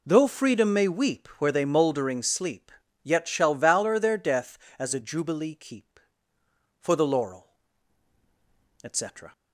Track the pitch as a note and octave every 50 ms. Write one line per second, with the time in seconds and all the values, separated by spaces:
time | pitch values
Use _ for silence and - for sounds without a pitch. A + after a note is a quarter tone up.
0 | _ C#3 F3 B3 C#4+ C4 - - C4 C4+ B3 A3 A3 G#3 G3+ G3+ G3+ F#3+ E3 G3
1 | C#4 C4 B2 - _ - - _ D3 D3 C#3 D3 C#3+ C#3 C#3+ D#3 E3 D#3+ D3 C#3+
2 | C3+ C3 B2+ B2 A#2 - - - F#3 F3 A2+ F2+ _ _ - _ _ _ _ _
3 | _ C3+ D#3+ E3+ - - - - E3+ D3+ D3 C3 D3+ D#3+ E3+ G3 G#3 A3 A3 A3
4 | G#3 A3 A3 G3+ - D#3 C3 B2+ B2 - - _ - - - - C3+ C3 C3+ C3+
5 | A2 - D3 D#3+ E3 D#3+ D#3+ D3+ D#3+ D#3+ D3+ _ - - B2+ G2 _ _ _ _
6 | _ _ _ _ _ _ _ _ _ _ _ _ _ _ _ _ - - E3+ D3
7 | D#3 C#3+ C#3 B2+ A#2 F#2+ F#2 F2+ _ _ _ _ _ _ _ _ _ _ _ _
8 | _ _ _ _ _ _ _ _ _ _ _ _ _ _ _ _ - A#2 - -
9 | A2+ G2 _ - - D#2 _ _ _ _